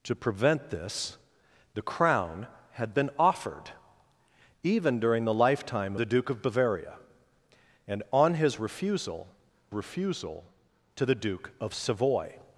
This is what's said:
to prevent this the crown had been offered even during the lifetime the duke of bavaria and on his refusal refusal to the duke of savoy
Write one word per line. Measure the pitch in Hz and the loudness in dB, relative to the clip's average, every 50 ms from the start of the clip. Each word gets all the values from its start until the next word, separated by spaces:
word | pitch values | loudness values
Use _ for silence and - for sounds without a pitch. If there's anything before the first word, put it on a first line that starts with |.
| _ | _
to | - 120 | -4 -6
prevent | - - 123 101 95 117 147 160 151 - - | -2 -2 -2 0 4 4 4 4 2 -2 -6
this | - 82 85 95 - - - - - - _ _ _ _ _ _ _ _ _ _ _ | -8 -8 -6 -8 -6 -6 -6 -8 -10 -16 _ _ _ _ _ _ _ _ _ _ _
the | 107 | -8
crown | - - - - 170 165 143 110 92 82 80 92 113 - - - - _ | -6 -6 0 2 4 4 4 2 0 -2 -6 -10 -12 -12 -16 -20 -20 _
had | - - 117 110 101 | -6 -6 -6 0 0
been | 143 143 135 - - | 0 0 0 2 4
offered | 165 185 190 - - 110 78 - - - - - - - _ _ _ _ _ _ _ _ _ _ - _ _ _ - | 4 4 4 2 -6 -10 -10 -10 -14 -16 -18 -20 -20 -20 _ _ _ _ _ _ _ _ _ _ -20 _ _ _ 0
even | 170 214 226 170 151 123 113 | 0 0 4 2 2 2 4
during | 110 117 117 113 113 | 2 2 2 2 2
the | 113 110 | 2 4
lifetime | 110 120 131 143 - - - 123 107 98 98 98 | 6 6 6 4 2 -2 -6 -4 -4 -2 -2 -2
the | 107 117 | -2 -2
duke | 104 117 127 123 - | 2 2 2 2 0
of | 127 107 | -6 -2
bavaria | - 131 104 123 127 120 101 82 - - - - - - - _ _ _ _ _ _ _ - _ _ _ _ _ _ - | -4 -2 2 2 2 2 2 -2 -4 -12 -16 -18 -20 -20 -20 _ _ _ _ _ _ _ -20 _ _ _ _ _ _ -8
and | 101 104 - - | -6 -6 -4 0
on | - 135 151 165 175 | 4 4 6 6 4
his | 156 156 143 - - | 2 2 0 0 0
refusal | 110 104 - - 185 202 208 180 - - 82 85 92 92 - _ _ _ _ _ _ _ 101 | -6 -6 -6 -4 -4 -2 -2 -4 -4 -6 -8 -10 -12 -16 -20 _ _ _ _ _ _ _ -8
refusal | 104 98 - - 175 190 196 170 - - 85 78 82 - - _ _ _ _ _ _ _ _ _ | -8 -6 -6 -6 -4 -2 -2 -4 -4 -8 -10 -10 -12 -16 -20 _ _ _ _ _ _ _ _ _
to | - 139 | -2 2
the | 127 131 | 2 2
duke | 113 113 107 92 90 - - - _ | 2 0 -4 -4 -4 -8 -16 -10 _
of | 113 104 - | -8 -8 -6
savoy | - - - 117 95 123 139 127 95 80 - - - - - - | -4 -2 -2 0 0 2 2 2 0 -2 -6 -14 -18 -20 -20 -20